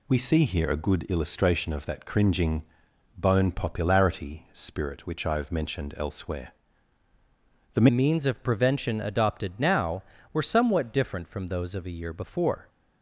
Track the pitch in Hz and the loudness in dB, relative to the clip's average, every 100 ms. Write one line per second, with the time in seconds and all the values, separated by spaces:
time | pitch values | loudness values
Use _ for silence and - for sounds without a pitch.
0 | _ 131 - 160 131 87 78 76 90 92 | _ 0 4 4 4 2 0 0 2 0
1 | 78 87 76 - 92 87 - 76 - 73 | 2 -2 -2 2 2 2 -2 -6 -6 -10
2 | - 104 104 87 80 78 - _ _ _ | -4 2 2 2 0 0 -6 _ _ _
3 | _ - 95 95 95 - 87 - 82 95 | _ -2 2 4 2 0 -6 -2 2 4
4 | 95 - 71 78 - - - - 73 69 | 4 0 -10 -12 -14 -8 -6 -4 -6 -6
5 | - 82 85 76 73 82 78 - 73 - | -10 -6 -2 -2 -2 -4 -4 -6 -8 -6
6 | 73 - - 73 60 _ _ _ _ _ | -6 -6 -8 -8 -10 _ _ _ _ _
7 | _ _ _ _ _ _ _ - 120 120 | _ _ _ _ _ _ _ 4 6 6
8 | 139 165 139 120 127 104 127 139 - 110 | 2 2 -2 -2 -2 2 2 0 -4 -4
9 | 104 104 107 - 98 95 151 185 85 87 | -4 0 0 0 -8 -2 0 0 -2 -6
10 | - - - 156 - 233 240 190 120 135 | -10 -20 -6 -4 0 2 2 0 0 -2
11 | 127 92 87 101 92 90 87 98 90 85 | -2 -4 -8 -8 -4 -4 -4 -6 -8 -8
12 | 82 85 92 - 165 - - _ _ _ | -8 -8 -8 -2 -2 -2 -10 _ _ _